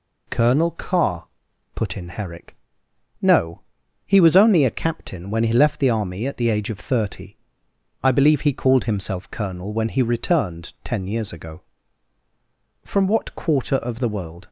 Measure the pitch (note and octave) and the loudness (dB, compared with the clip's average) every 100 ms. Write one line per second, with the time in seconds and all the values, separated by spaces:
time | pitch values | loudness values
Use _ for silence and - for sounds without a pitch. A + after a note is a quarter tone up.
0 | _ _ _ - A#2+ C3+ E3 - - F3+ | _ _ _ 0 2 4 0 -2 -2 0
1 | A#2 E2+ - _ _ _ _ - G#2+ F#2+ | 0 -2 -12 _ _ _ _ -4 -4 -4
2 | F2 - F#2 E2 - - _ _ _ _ | -8 -6 -6 -8 -16 -20 _ _ _ _
3 | _ _ F#3 D3+ E2 E2+ _ _ _ _ | _ _ 4 4 2 -10 _ _ _ _
4 | _ G3 E3 F3 A3+ F#3 B2+ - E3 - | _ 6 6 6 6 4 2 0 -4 -4
5 | - F2 F#2+ A2 A2+ A#2 D3+ - C3 A2+ | -10 -10 -4 -2 2 4 2 2 0 0
6 | G2 F#2 C3 - A#2 G#2+ G#2 G#2 - B2 | -2 -4 -6 -2 -2 0 -4 -8 -2 -2
7 | G#2 - F#2+ _ _ _ _ _ _ _ | -2 -6 -14 _ _ _ _ _ _ _
8 | C3 B2+ C#3+ D3+ D3 C3+ C3+ C3 A2+ G2+ | 0 4 4 4 0 2 2 4 2 -2
9 | - F#2 - - G2+ F2+ F#2 G#2+ A2 G2+ | -2 -6 -6 -6 -4 -4 -4 -2 -2 0
10 | A#2 A#2+ - E3+ G2 E2+ - _ - G#2 | 0 -2 0 0 0 -6 -12 _ -6 -4
11 | F#2+ A2+ G#2+ E2+ D#2+ D#2+ _ _ _ _ | -2 -4 -4 -8 -12 -12 _ _ _ _
12 | _ _ _ _ _ _ _ _ - G3 | _ _ _ _ _ _ _ _ -4 0
13 | F#3+ G#3+ - - - C#3+ - C3+ B2 A#2 | 2 0 -2 -6 0 0 0 -2 -2 -4
14 | A#2+ G#2 E2 E2+ - | -2 -2 -6 -12 -16